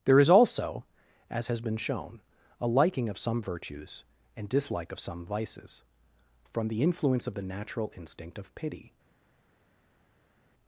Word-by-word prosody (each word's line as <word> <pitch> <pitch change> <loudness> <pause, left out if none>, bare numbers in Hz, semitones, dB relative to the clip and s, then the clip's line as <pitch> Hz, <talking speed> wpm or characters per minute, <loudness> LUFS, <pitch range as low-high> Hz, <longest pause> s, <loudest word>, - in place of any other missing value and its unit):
There 135 +1 +9
is 145 - +7
also, 200 +7 +6 0.4
as 115 0 +1
has 115 -2 -2
been 110 -2 -3
shown, - - -5 0.4
a 120 - -1
liking 130 -1 +3
of 100 - -7
some 115 +2 +1
virtues, 85 -7 -9 0.3
and 105 - -9
dislike 130 -11 0
of - - -8
some 85 0 -4
vices, 105 - -6 0.7
from 115 -1 -2
the 110 +3 -1
influence 150 -8 +2
of 110 -4 -5
the 100 - -6
natural 105 +3 -6
instinct 85 +2 -8
of 100 - -14
pity. 155 -1 -9
110 Hz, 145 wpm, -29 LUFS, 95-130 Hz, 0.7 s, There